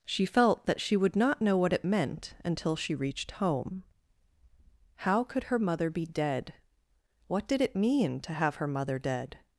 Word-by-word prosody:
She 195 - +1
felt 230 +3 +4
that - - +1
she 210 - +2
would 195 0 +2
not 245 +3 +3
know 200 -3 +4
what 180 0 +3
it 180 - +1
meant 180 -4 -1
until 160 -2 -1
she 160 +1 -2
reached 135 -1 -4
home. 185 - -2 1.1
How 200 +5 +2
could 260 +1 -4
her 245 - 0
mother 170 -6 0
be 165 0 -4
dead? 150 -4 -3 0.7
What 190 +3 -2
did 275 -1 +2
it 245 - 0
mean 215 - +2
to 160 - -7
have 155 -2 0
her 150 - -3
mother 135 -1 -2
dead? 130 -1 -5
180 Hz, 180 wpm, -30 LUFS, 155-210 Hz, 1.1 s, felt